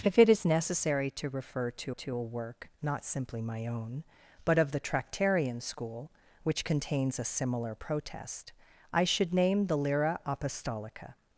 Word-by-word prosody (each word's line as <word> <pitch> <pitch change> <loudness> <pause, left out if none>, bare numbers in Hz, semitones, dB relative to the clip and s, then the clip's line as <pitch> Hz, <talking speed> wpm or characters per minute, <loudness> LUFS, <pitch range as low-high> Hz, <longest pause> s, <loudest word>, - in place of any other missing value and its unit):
If 200 -2 +2
it 230 -1 +12
is 220 -3 +7
necessary 160 -4 +2
to 145 - -5
refer 130 -2 -4
to 120 +1 -7
to 130 0 -6
a 120 - -2
work, 115 0 -8
not 145 -1 -2
simply 125 -4 -4
my 115 0 -5
own, 120 +5 -6 0.4
but 165 0 +5
of 155 -4 +5
the 145 - -1
Tractarian 155 -10 +1
school, 120 +4 -7 0.3
which 155 -1 0
contains 140 -4 0
a - - -3
similar 120 -4 -2
protest, 150 +3 -6 0.4
I 170 +1 +5
should 180 0 +3
name 190 +2 +4
the 160 -4 +2
Lyra 145 +3 +2
Apostolica. 125 -6 -5
140 Hz, 160 wpm, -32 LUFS, 120-160 Hz, 0.4 s, it